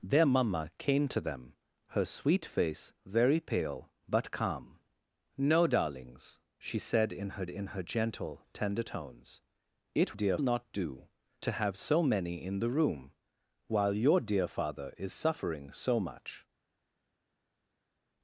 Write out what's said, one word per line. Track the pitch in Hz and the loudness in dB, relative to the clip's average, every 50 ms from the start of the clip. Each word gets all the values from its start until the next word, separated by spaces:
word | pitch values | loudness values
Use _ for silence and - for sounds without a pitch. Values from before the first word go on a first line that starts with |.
| - | 0
Their | 95 135 151 165 | 4 4 6 6
mamma | 143 127 131 123 110 90 82 78 78 _ | 6 6 4 4 2 0 0 -2 -4 _
came | - - - 135 143 147 135 | -4 0 2 2 2 2 2
to | - 107 | 0 -2
them, | 80 80 71 64 64 64 - _ _ _ _ _ _ | -2 -2 -4 -6 -10 -16 -20 _ _ _ _ _ _
her | _ - 107 95 | _ 0 0 0
sweet | - - - - 143 175 190 - | 0 -4 0 2 2 2 2 0
face | - - 101 90 80 78 - - - _ _ _ | -2 0 0 0 0 0 -6 -10 -16 _ _ _
very | 95 98 113 120 131 151 165 | -2 2 4 4 4 4 2
pale | _ - 120 92 80 73 69 65 - _ _ _ _ - | _ 0 0 0 0 -2 -4 -6 -10 _ _ _ _ 0
but | 110 113 - - | 0 0 0 0
calm. | - - 113 98 80 67 62 - - - _ _ _ _ _ _ _ _ _ _ _ | -4 -2 -2 -2 -2 -4 -8 -16 -20 -20 _ _ _ _ _ _ _ _ _ _ _
"No, | - 139 147 160 165 175 | -2 2 4 4 4 4
darlings," | 165 127 101 85 76 69 65 64 64 64 64 - - - _ _ _ _ | 4 4 2 2 2 -2 -6 -10 -12 -16 -16 -16 -16 -18 _ _ _ _
she | _ - - - 107 | _ -10 -4 -4 -2
said | - - - 113 110 107 - | -2 2 2 2 2 2 0
in | 76 101 98 | -6 -6 -6
her | - 95 95 87 | -4 -4 -6 -6
in | - 101 101 95 | -4 -6 -6 -6
her | - 95 | -6 -6
gentle, | 90 - - 113 113 113 - - 92 78 73 - _ _ _ | -6 -2 -2 0 0 0 -2 -4 -6 -6 -6 -10 _ _ _
tender | - 107 101 101 110 | -4 -2 0 0 -2
tones, | 113 - - 90 73 67 - 60 - - - - _ _ _ _ _ _ _ _ _ _ _ | -2 -4 -6 -8 -8 -8 -12 -16 -18 -20 -20 -20 _ _ _ _ _ _ _ _ _ _ _
"it | 143 175 - | 0 0 0
dear | - 98 104 98 90 85 | 0 0 0 2 2 2
not | 143 127 120 120 _ _ | 2 0 0 0 _ _
do | - 101 90 76 65 65 - _ _ _ _ _ _ _ | -4 -4 -4 -4 -4 -10 -14 _ _ _ _ _ _ _
to | - 123 | -4 -4
have | 107 - 110 101 95 | -2 0 -2 -2 -2
so | - - - 147 165 | -2 0 2 2 4
many | 170 139 113 98 90 87 87 85 | 4 4 2 2 0 -2 -4 -4
in | 76 92 98 98 | -4 -4 -2 0
the | 113 120 | 0 0
room | 123 151 160 113 82 67 64 67 _ _ _ _ _ _ _ _ _ _ _ | 2 2 2 2 0 -2 -8 -16 _ _ _ _ _ _ _ _ _ _ _
while | _ 110 104 101 101 101 | _ 0 2 2 2 2
your | 104 113 139 175 180 | 4 4 4 4 4
dear | 123 101 104 95 90 | 2 2 2 2 2
father | - - - 82 76 73 - 69 67 - - | 0 -2 -2 -2 -2 -4 -6 -8 -10 -6 -6
is | 95 92 | -6 -4
suffering | - - - 160 156 - - 87 80 73 69 69 | -4 0 0 0 0 0 -2 -4 -4 -4 -8 -8
so | - - - 127 120 113 | -8 -4 0 0 0 0
much. | 95 78 60 - _ - - - _ _ _ _ _ _ _ _ _ _ _ _ _ _ _ _ _ _ _ _ _ _ _ _ _ _ _ _ _ _ _ _ _ _ _ _ | 0 -2 -6 -10 _ -14 -14 -14 _ _ _ _ _ _ _ _ _ _ _ _ _ _ _ _ _ _ _ _ _ _ _ _ _ _ _ _ _ _ _ _ _ _ _ _